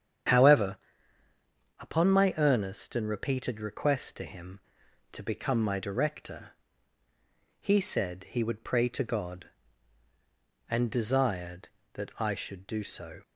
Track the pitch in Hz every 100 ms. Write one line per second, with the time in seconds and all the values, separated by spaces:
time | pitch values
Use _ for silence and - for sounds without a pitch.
0 | _ _ - 123 139 139 98 - _ _
1 | _ _ _ _ _ _ _ _ - 160
2 | 185 190 196 170 147 123 98 98 - 120
3 | 107 104 - 131 - 104 107 - 147 135
4 | - - 82 90 90 98 _ _ _ _
5 | _ - 104 107 - 120 107 98 98 98
6 | 147 - - 82 - _ _ _ _ _
7 | _ _ _ _ _ _ - 202 - -
8 | 92 92 - 123 113 107 - 123 123 -
9 | 120 110 90 90 - _ _ _ _ _
10 | _ _ _ _ _ _ _ 117 120 120
11 | 107 131 127 92 87 90 - _ _ -
12 | 104 - 107 104 - 92 98 110 104 -
13 | 82 82 _